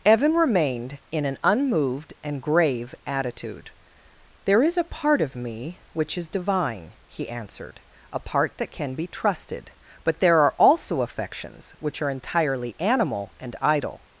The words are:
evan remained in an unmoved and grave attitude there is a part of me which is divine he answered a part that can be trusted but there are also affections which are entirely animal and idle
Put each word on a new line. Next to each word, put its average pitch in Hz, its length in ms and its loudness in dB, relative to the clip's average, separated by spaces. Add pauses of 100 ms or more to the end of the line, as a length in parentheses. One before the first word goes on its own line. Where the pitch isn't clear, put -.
evan 226 300 6
remained 147 640 0 (120)
in 151 140 -2
an 139 180 -2
unmoved 165 800 0
and 147 180 -6
grave 139 540 0 (100)
attitude 123 640 -6 (760)
there 208 180 4
is 339 120 2
a 349 80 2
part 294 380 0
of 139 140 -2
me 123 440 -8 (140)
which 156 240 -2
is 170 100 -6
divine 170 680 -2 (120)
he - 240 -8
answered 107 520 -10 (300)
a 135 80 -6
part - 380 -2
that - 140 -4
can 131 240 -6
be 156 100 -4
trusted - 680 -4 (320)
but - 160 0
there 170 200 6
are 147 180 6
also 202 440 4
affections - 760 -8
which 151 220 -4
are 147 80 -2
entirely 135 680 -2
animal 165 600 0
and 120 220 -10
idle 139 460 0 (120)